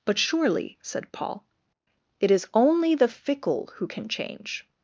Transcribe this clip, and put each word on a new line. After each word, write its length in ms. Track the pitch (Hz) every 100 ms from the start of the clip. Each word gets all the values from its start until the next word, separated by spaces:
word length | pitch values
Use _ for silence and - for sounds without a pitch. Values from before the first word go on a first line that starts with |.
"But 120 | - 202
surely," 600 | - 330 294 123 - _
said 300 | - - -
Paul, 340 | - - 208 _ _ _ _ _ _ _ _
"it 120 | 196
is 160 | 196 -
only 420 | 220 269 330 330
the 120 | 302 240
fickle 640 | - - 277 180 131 -
who 120 | - 185
can 220 | - 214
change?" 600 | - - - 202 - _ _